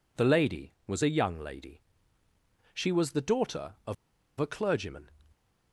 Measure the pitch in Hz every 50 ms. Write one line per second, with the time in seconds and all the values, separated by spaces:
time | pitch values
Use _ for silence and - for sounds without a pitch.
0 | _ _ _ - 120 127 147 170 156 117 90 71 69 - _ _ _ - 98 92
1 | 151 147 156 151 120 92 85 80 76 73 67 65 - - - - _ _ _ _
2 | _ _ _ _ _ _ _ _ _ _ _ _ _ _ _ - - 185 180 170
3 | 165 139 - 151 139 - 226 262 240 - - - 71 - - _ _ 113 104 _
4 | _ _ _ _ _ _ _ - 151 147 - - 214 202 170 113 92 90 67 71
5 | 69 - - - - _ _ _ _ _ _ _ _ _